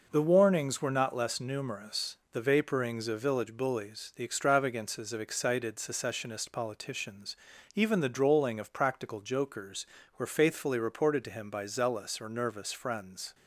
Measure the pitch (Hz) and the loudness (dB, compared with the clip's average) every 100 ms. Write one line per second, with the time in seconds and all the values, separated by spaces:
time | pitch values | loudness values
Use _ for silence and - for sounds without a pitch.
0 | _ 151 156 185 196 175 139 123 143 135 | _ 2 8 8 8 6 0 -2 0 2
1 | 131 123 117 - 127 139 135 101 104 - | 2 0 -2 -2 -4 -4 -4 -8 -8 -6
2 | - - _ 127 117 143 147 135 120 117 | -6 -10 _ -4 4 4 4 -2 -2 -4
3 | 110 107 139 131 110 113 131 120 104 113 | -4 -2 0 0 -2 -2 -2 -2 -4 -14
4 | - - 120 - 143 139 135 117 104 - | -16 -10 -6 0 4 4 2 -4 -8 -8
5 | 107 117 110 - 127 123 117 110 - 120 | -8 -8 -6 -2 0 0 -2 -8 -8 -4
6 | 123 113 120 110 - - 113 104 - 131 | -4 -6 -8 -8 -8 -6 -8 -8 -10 -8
7 | - 101 101 - - - - - 214 208 | -8 -10 -14 -16 -20 -20 -8 0 2 2
8 | 135 120 135 151 131 110 104 - 135 - | 2 4 6 6 4 -2 -8 0 0 0
9 | 120 110 101 131 139 113 98 95 - - | -10 -10 -4 -2 -2 -6 -10 -12 -14 -18
10 | - - 123 - 156 - 147 123 113 - | -20 -8 -4 4 4 4 -2 0 -2 2
11 | 151 147 110 104 104 104 101 107 123 113 | 2 2 -4 -10 -8 -8 -6 0 0 0
12 | 92 - 110 117 120 104 95 - 131 113 | -6 -10 -6 -2 -2 -4 -10 -8 -6 -6
13 | 95 95 - _ | -8 -14 -14 _